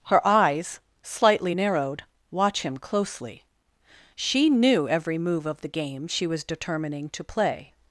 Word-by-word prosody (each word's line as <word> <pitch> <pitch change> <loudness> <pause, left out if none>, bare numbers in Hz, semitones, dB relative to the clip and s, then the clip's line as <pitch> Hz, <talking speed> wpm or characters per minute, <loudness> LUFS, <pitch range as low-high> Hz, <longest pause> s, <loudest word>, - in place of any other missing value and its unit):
Her - - +4
eyes, 190 -6 +3 0.2
slightly 210 -6 +3
narrowed, 160 -7 -1 0.3
watch 200 +3 +1
him 135 -5 -6
closely. 200 +8 -5 0.7
She 285 +4 +3
knew 245 - +4
every 165 0 -1
move 170 -2 -2
of 155 -1 -5
the 155 - -8
game 145 -1 -6
she 175 +1 -1
was 165 -2 -4
determining 155 -2 -6
to - - -9
play. - - -3
165 Hz, 145 wpm, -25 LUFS, 155-200 Hz, 0.7 s, Her